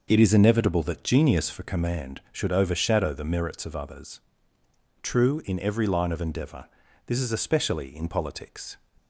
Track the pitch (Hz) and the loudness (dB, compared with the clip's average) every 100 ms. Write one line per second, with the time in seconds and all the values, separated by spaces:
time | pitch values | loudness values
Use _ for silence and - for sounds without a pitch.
0 | - 107 104 104 107 113 107 85 78 80 | 2 4 6 8 8 6 2 0 -2 -6
1 | - 131 156 87 - - - 90 85 85 | 0 2 4 2 0 -10 -6 -2 -2 -4
2 | 67 67 _ - 95 90 92 87 - 110 | -8 -14 _ -6 -2 0 0 0 0 0
3 | 90 69 73 85 85 - - 78 71 69 | 0 -4 -4 -2 -2 -6 -10 -8 -10 -14
4 | 73 - _ _ _ _ _ _ _ _ | -16 -20 _ _ _ _ _ _ _ _
5 | - 123 123 151 - 92 101 107 107 87 | -2 2 2 0 -4 -2 -2 0 0 2
6 | 87 82 82 80 73 69 - _ _ _ | 0 -2 -4 -4 -8 -12 -18 _ _ _
7 | - 120 123 110 - 156 - 80 67 73 | -6 -4 -2 -4 -2 -2 0 -4 -6 -8
8 | 82 92 78 - - - - - _ _ | -4 -4 -4 -10 -16 -16 -16 -18 _ _